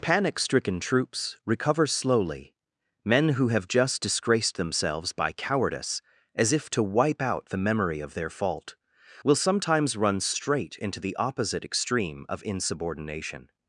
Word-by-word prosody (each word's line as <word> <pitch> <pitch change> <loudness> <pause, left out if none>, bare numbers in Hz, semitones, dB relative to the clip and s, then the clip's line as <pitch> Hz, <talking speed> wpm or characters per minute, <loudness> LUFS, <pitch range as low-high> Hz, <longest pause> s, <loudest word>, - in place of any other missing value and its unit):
Panic 170 -1 +2
stricken 110 -9 +1
troops 130 +7 -1
recover 150 +9 +2
slowly, 100 - 0 0.5
men 130 +9 +5
who 135 -4 +2
have 110 -5 0
just 125 +4 +2
disgraced 110 +2 +2
themselves 80 -1 -1
by - - -2
cowardice, - - -1 0.3
as 115 +6 +3
if 150 -2 -1
to 120 - +1
wipe 125 +10 +2
out 130 -3 -2
the 100 - -4
memory 95 -5 0
of 75 -1 -9
their - - -4
fault, - - -5 0.5
will 145 +2 +5
sometimes 160 - +2
run 100 -2 +2
straight 140 +8 -1
into 100 -5 -5
the 95 -1 -5
opposite - - -2
extreme 85 - -1
of - - -7
insubordination. 80 - -5
110 Hz, 145 wpm, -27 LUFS, 90-135 Hz, 0.5 s, men